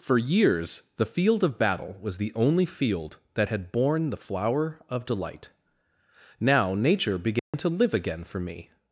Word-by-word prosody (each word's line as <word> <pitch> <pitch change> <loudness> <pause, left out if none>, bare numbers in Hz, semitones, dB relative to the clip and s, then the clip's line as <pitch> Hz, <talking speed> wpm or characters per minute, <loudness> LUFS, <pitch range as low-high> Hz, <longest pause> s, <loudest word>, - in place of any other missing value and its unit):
For 130 - +3
years 115 - +2
the 110 - +2
field 195 - +2
of 135 -11 +1
battle 95 -2 0
was 105 -2 -5
the 105 +2 -4
only 145 +11 +4
field 100 - -3 0.2
that 105 -1 +1
had 95 -5 -5
borne 145 +5 +1
the - - -8
flower 125 +11 -2
of 125 -1 -5
delight; 115 -7 -5 0.9
now 110 -6 +4
nature 115 - +2
began 115 - -3
to 170 +4 0
live 220 +8 +2
again 85 -4 -3
for 95 +1 -8
me. 85 -1 -9
115 Hz, 170 wpm, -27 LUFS, 95-150 Hz, 0.9 s, only